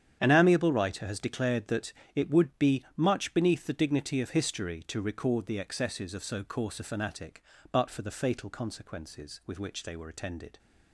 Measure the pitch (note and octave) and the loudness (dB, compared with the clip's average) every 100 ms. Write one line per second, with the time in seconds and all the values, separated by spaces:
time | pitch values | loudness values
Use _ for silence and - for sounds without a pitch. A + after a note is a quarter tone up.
0 | _ _ B2 D3+ F3 E3+ E3+ B2 G2 - | _ _ 6 8 8 8 4 2 0 -2
1 | G2 G#2 A#2 - B2+ A#2+ G#2+ A#2 - - | -8 -6 -6 -2 0 0 0 -2 -2 -16
2 | - - C#3 D#3 D3+ _ C#3+ C3 - - | -6 -2 4 4 4 _ 4 4 -2 0
3 | E3+ G3 - - F3+ E3+ - C#3 D#3 C#3+ | 2 2 0 2 4 2 -2 0 2 2
4 | - C3+ A#2+ D#3+ - - F2+ E2 - A2+ | 0 -4 0 0 0 -4 -6 -6 -6 -4
5 | G#2 - C3 A#2+ G2+ G#2 F#2 - A#2+ - | -4 -2 0 0 0 -6 -4 -4 -4 -4
6 | F#2 G2 - G#2 F2+ - G#2+ - - G#2+ | -8 -8 -6 -6 -4 -4 -4 -6 -8 -4
7 | G#2 - D#2+ - _ - - B2+ B2 - | -6 -6 -14 -16 _ -20 -2 0 0 -6
8 | G#2 - C3 A#2 G2+ - A2+ - - F2+ | -10 -2 -2 -2 -6 -6 -8 -8 -12 -12
9 | D#2 - D2 - - E2+ G2 - - E2 | -12 -14 -14 -14 -10 -6 -6 -6 -10 -10
10 | D#2+ - F#2+ E2+ D#2+ - _ _ _ | -10 -8 -8 -8 -10 -18 _ _ _